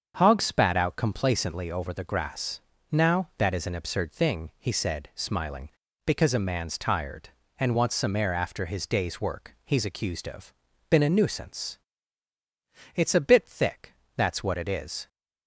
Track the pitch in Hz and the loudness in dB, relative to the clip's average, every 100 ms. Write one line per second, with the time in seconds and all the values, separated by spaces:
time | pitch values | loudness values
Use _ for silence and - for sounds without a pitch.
0 | _ - 202 220 - - 101 90 90 - | _ 4 6 6 2 2 4 4 0 0
1 | 113 - 135 117 90 82 87 87 87 87 | -2 0 0 2 -2 -4 -4 -4 -6 -8
2 | 90 95 73 - - - _ _ _ 151 | -4 -4 -4 -8 -10 -10 _ _ _ 2
3 | 165 180 180 - 101 90 90 87 - 101 | 4 2 -2 0 0 0 -4 -6 -4 -2
4 | 85 - 165 90 80 _ - - 90 78 | -4 0 -2 0 -8 _ -4 -2 -2 -4
5 | - - - 95 78 67 73 _ _ _ | -8 -10 -4 -4 -4 -8 -14 _ _ _
6 | - 151 156 120 95 87 82 - - 90 | -4 2 2 2 0 -4 -6 -6 -2 -2
7 | 71 - - _ _ _ 127 117 120 - | -2 -12 -18 _ _ _ 0 2 0 0
8 | 113 101 101 87 87 - 87 95 - 107 | -2 0 0 -2 -4 -4 -4 -4 -2 -2
9 | 90 - 98 71 - _ _ 139 101 - | -2 -4 -6 -6 -14 _ _ -2 -2 -4
10 | 101 85 - - - _ _ _ _ 160 | -6 -6 -10 -14 -18 _ _ _ _ 4
11 | 143 190 180 - - - - - _ _ | 6 4 2 -2 -10 -10 -12 -12 _ _
12 | _ _ _ _ _ _ _ - - - | _ _ _ _ _ _ _ -20 -8 -2
13 | 165 175 139 240 - - 104 - - _ | 2 2 6 6 6 -2 -2 -2 -20 _
14 | _ - 98 - 101 85 85 90 69 - | _ 0 0 0 -2 -2 -2 -4 -6 -12
15 | - _ _ _ | -14 _ _ _